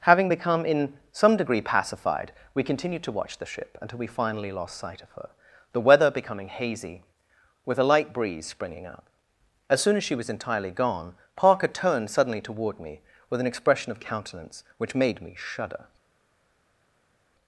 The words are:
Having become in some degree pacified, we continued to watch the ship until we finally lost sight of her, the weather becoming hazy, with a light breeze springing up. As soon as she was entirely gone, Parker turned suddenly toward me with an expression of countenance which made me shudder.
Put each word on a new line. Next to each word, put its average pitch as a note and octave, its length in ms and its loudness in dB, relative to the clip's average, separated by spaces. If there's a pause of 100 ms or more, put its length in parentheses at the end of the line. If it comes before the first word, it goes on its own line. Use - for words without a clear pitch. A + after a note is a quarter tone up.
Having F3+ 300 6
become E3 340 0
in D3 300 0 (180)
some G#3+ 240 6
degree C3 240 0
pacified, - 720 -2 (220)
we C#3 100 0
continued D#3+ 400 -4
to B2+ 80 -6
watch - 260 -6
the - 80 -10
ship - 360 -12
until A#2+ 160 -12
we A#2+ 80 -4
finally G#2+ 440 -4
lost F#2 280 -8
sight E2+ 240 -12
of - 100 -20
her, - 160 -14 (460)
the A#2+ 60 0
weather C#3+ 300 8
becoming G2+ 380 -8
hazy, G#2 540 -8 (640)
with B2+ 120 -2
a C3 60 4
light D3 300 4
breeze F#2+ 320 -4
springing F2 400 -10
up. - 240 -16 (580)
As C3 140 2
soon G#3 160 4
as F#3+ 60 -2
she C#3+ 120 -2
was A#2 140 -6
entirely G#2 400 -4
gone, F2+ 420 -4 (240)
Parker F#3+ 320 4
turned C3 420 -2
suddenly A#2+ 300 0
toward G#2+ 400 -8
me D#2 200 -14 (280)
with B2 140 -2
an B2+ 40 0
expression B2+ 460 0
of A2 80 -10
countenance - 640 -10 (140)
which A2+ 180 -4
made B2+ 240 2
me F2 160 -14
shudder. - 540 -10 (1600)